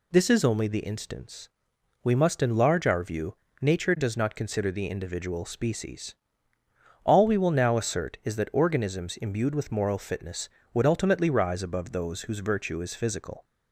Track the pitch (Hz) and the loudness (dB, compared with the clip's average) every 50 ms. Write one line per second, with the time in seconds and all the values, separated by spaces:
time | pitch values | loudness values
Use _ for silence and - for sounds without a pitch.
0 | _ _ - 180 180 - 240 220 156 127 110 107 110 104 107 104 - - 107 110 | _ _ 4 4 6 6 2 4 4 2 2 2 0 -2 -2 -4 -4 -4 -8 -8
1 | - _ - 64 64 - - - - _ _ _ _ _ _ _ _ _ _ _ | -8 _ -12 -12 -12 -16 -18 -20 -20 _ _ _ _ _ _ _ _ _ _ _
2 | _ 123 120 131 151 170 - - 143 120 113 110 117 143 165 175 - 135 104 90 | _ 2 4 4 4 2 2 0 0 0 4 4 4 4 4 2 2 2 2 2
3 | 87 - 82 78 78 92 - _ _ _ _ _ 131 143 165 180 - - 180 170 | -2 -4 -4 -4 -4 -6 -8 _ _ _ _ _ 2 2 2 2 2 0 0 2
4 | 139 120 110 - 110 107 - - 117 101 - 110 101 98 90 101 98 - 95 101 | 0 -2 0 0 -2 -2 -2 -6 -8 -4 -2 -2 -2 -2 -2 -2 -4 -4 -4 -6
5 | 92 90 90 87 87 90 87 85 87 - - _ 120 117 107 - - - 62 - | -6 -4 -6 -6 -4 -4 -4 -4 -6 -8 -6 _ -4 -4 -4 -4 -10 -12 -12 -14
6 | - - - _ _ _ _ _ _ _ _ _ _ _ _ _ _ _ _ _ | -14 -16 -16 _ _ _ _ _ _ _ _ _ _ _ _ _ _ _ _ _
7 | _ - 143 180 214 220 220 196 185 180 160 131 123 120 117 117 104 - - 90 | _ 6 6 8 8 6 4 2 2 4 4 4 4 4 4 2 0 -2 -4 -4
8 | 78 - - - _ 117 107 107 104 - - - 156 175 160 131 110 98 90 95 | -4 -4 -8 -8 _ -6 -2 -2 -4 0 2 2 2 2 2 0 -2 -2 -4 -6
9 | 87 85 - - - 104 98 104 117 139 147 147 139 - 110 107 101 101 101 95 | -8 -8 -8 -6 -6 -6 -2 -2 -2 0 -2 -2 -4 -2 -2 0 0 0 0 -2
10 | - - - - - 82 - - - - _ _ _ _ _ 120 117 147 170 - | -4 -6 -8 -8 -8 -12 -10 -10 -12 -12 _ _ _ _ _ 2 4 4 2 2
11 | 185 190 196 180 170 170 139 113 92 90 90 90 98 87 87 90 90 90 - 90 | 2 2 2 2 2 2 2 2 2 2 0 -4 -4 -4 -4 -6 -6 -4 -6 -4
12 | 87 85 85 - - - 110 104 95 104 104 95 - - 80 82 87 - - - | -4 -4 -6 -8 -8 -8 -8 -4 -2 -2 -2 -2 -2 -6 -6 -6 -6 -8 -6 -4
13 | 117 113 95 85 - - - - _ _ _ _ _ _ | -4 -4 -4 -6 -10 -12 -14 -14 _ _ _ _ _ _